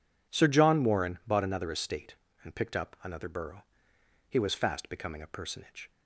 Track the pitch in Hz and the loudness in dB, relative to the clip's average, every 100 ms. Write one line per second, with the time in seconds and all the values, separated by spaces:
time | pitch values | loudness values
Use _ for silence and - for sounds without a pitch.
0 | _ _ _ - 160 135 156 160 120 101 | _ _ _ 2 6 8 6 6 4 2
1 | 90 90 - 104 95 92 87 80 - 82 | 0 -4 0 2 2 -4 -4 -6 -6 -8
2 | - - _ _ 85 - 113 92 82 - | -10 -20 _ _ -16 -6 -4 -4 -6 -10
3 | 92 87 87 85 78 101 _ _ _ _ | -12 -10 -8 -8 -10 -12 _ _ _ _
4 | _ _ _ 135 98 - 107 73 - - | _ _ _ 0 0 0 -2 -2 -10 -10
5 | 87 78 78 - 85 - - - - _ | -8 -10 -12 -12 -12 -12 -16 -20 -20 _